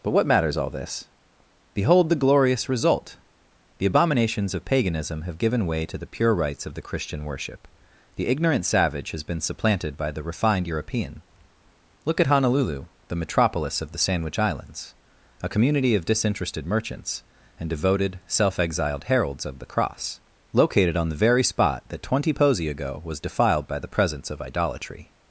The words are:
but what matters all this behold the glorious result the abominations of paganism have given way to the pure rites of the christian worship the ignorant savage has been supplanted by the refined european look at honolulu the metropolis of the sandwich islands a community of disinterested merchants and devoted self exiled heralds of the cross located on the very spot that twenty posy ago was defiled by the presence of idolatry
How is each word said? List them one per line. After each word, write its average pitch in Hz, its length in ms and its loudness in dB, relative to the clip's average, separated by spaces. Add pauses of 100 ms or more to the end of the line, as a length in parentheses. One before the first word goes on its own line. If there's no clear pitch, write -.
but 104 80 -2
what 160 160 2
matters 80 300 4
all 69 120 -2
this - 380 -8 (640)
behold 160 360 4
the 165 60 4
glorious 131 520 4
result 131 500 0 (600)
the 95 80 -2
abominations 117 680 2
of 85 120 -6
paganism 82 580 0
have 82 140 -6
given 113 300 0
way 80 180 0
to 80 120 -10
the - 100 -8
pure 117 260 2
rites 76 320 -2
of 73 80 -8
the 78 80 -8
christian 78 440 -6
worship - 420 -10 (500)
the 90 100 -2
ignorant 143 380 0
savage 78 460 2
has 78 120 -8
been 85 160 -4
supplanted 90 560 -2
by 78 160 -4
the 78 100 -6
refined 90 460 0
european 80 540 -4 (800)
look 165 160 0
at 165 80 4
honolulu 127 600 2 (200)
the - 80 -6
metropolis 85 680 0
of 78 120 -8
the 80 40 -8
sandwich 85 400 -2
islands - 580 -4 (460)
a 92 80 -4
community 131 460 2
of 87 100 0
disinterested 101 600 -2
merchants - 580 -4 (360)
and 82 100 -4
devoted 92 580 0
self 98 320 0
exiled 82 460 -2
heralds 95 400 0
of 67 140 -8
the 60 60 -12
cross - 540 -4 (320)
located 98 460 4
on 82 120 0
the 78 60 -2
very 120 280 4
spot 76 460 0
that - 140 -10
twenty 143 300 0
posy 127 340 2
ago 71 380 -4
was 80 140 -6
defiled 87 480 0
by 71 100 -4
the 73 100 -6
presence 78 440 -2
of 71 100 -8
idolatry 71 680 -6 (200)